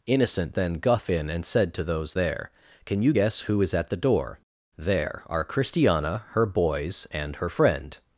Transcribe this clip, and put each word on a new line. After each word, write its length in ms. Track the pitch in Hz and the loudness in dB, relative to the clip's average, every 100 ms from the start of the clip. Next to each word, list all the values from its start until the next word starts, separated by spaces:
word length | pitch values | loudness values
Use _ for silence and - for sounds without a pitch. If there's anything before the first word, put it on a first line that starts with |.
Innocent 480 | - 131 120 - 82 | 0 2 2 0 -2
then 220 | - 90 | -2 -2
guff 340 | 82 123 120 - | 0 0 0 0
in 200 | 85 76 | -2 0
and 160 | 85 | -4
said 280 | 85 120 92 | 0 0 0
to 100 | - | -2
those 320 | 82 80 78 | -4 -4 -2
there, 380 | 92 85 - - _ _ - - | -2 -2 -2 -10 _ _ -20 -4
Can 160 | 101 | 0
you 120 | 123 | 2
guess 340 | 123 104 - | 4 2 0
who 200 | - 104 | -2 0
is 120 | 95 | 2
at 160 | 87 80 | 0 -2
the 60 | 92 | -2
door? 440 | 135 98 60 - _ _ _ - | 0 0 -2 -12 _ _ _ -6
There 460 | 80 92 76 - - | 0 0 0 -6 -6
are 160 | 80 | -4
Christiana, 760 | 78 - 131 170 127 80 76 110 - | -2 -2 0 4 4 4 0 -4 -4
her 160 | 110 110 | 0 0
boys 600 | 101 85 73 76 - - | 2 0 0 -4 -6 -6
and 240 | 78 73 73 | -6 -6 -6
her 120 | 85 | -6
friend! 500 | - 143 73 - - _ | 2 2 2 -6 -16 _